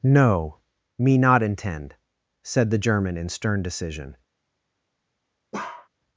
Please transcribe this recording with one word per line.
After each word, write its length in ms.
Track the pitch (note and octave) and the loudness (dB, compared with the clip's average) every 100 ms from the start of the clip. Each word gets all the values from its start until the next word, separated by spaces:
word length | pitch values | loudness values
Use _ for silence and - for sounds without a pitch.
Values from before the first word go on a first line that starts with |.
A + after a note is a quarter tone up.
"No, 540 | C3 C#3+ B2+ F#2 D#2 - _ _ _ - | 6 6 6 2 -2 -12 _ _ _ -2
me 200 | B2+ C3 | 2 4
not 260 | C3 B2+ | 6 4
intend," 520 | G#2+ G2+ G#2 D#2 C#2 - _ _ _ _ | 2 -4 -6 -8 -12 -20 _ _ _ _
said 260 | - C3+ A2+ | -4 0 0
the 80 | A2 | 0
German 400 | A2+ G#2 F#2+ E2+ | 0 0 -2 -4
in 120 | F2 | -8
stern 320 | - A2 G2+ | -6 -4 -4
decision. 560 | F2+ - E2+ D#2 C2+ C2+ _ _ _ _ _ _ _ _ _ _ _ _ _ - - - _ _ _ | -4 -8 -10 -10 -14 -18 _ _ _ _ _ _ _ _ _ _ _ _ _ -14 -12 -16 _ _ _